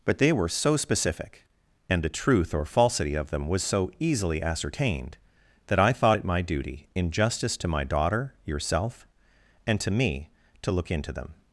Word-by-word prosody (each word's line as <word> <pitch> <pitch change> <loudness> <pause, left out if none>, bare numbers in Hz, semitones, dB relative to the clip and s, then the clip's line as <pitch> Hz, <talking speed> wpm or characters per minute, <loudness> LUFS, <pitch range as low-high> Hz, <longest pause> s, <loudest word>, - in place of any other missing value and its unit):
But - - +2
they - - +6
were 85 - +1
so 145 - +3
specific, 125 -8 -1 0.4
and 90 -3 +2
the 80 - 0
truth - - +2
or 75 - -1
falsity 120 -6 +3
of 75 -2 -4
them 75 -1 -4
was 90 +2 0
so 95 -2 0
easily 100 - 0
ascertained, 80 - -3 0.5
that - - +2
I 125 - +7
thought 115 -4 +5
it 105 - -3
my 90 -1 0
duty, 80 -7 -6
in 90 -2 -1
justice 110 +5 +1
to 90 - -3
my 75 -4 -1
daughter, 85 - 0
yourself, 80 +10 -3 0.6
and 110 -3 +2
to 95 - -1
me, 95 - 0 0.3
to - - -1
look 90 0 -2
into 75 -5 -3
them. - - -11
90 Hz, 180 wpm, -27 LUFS, 80-115 Hz, 0.6 s, I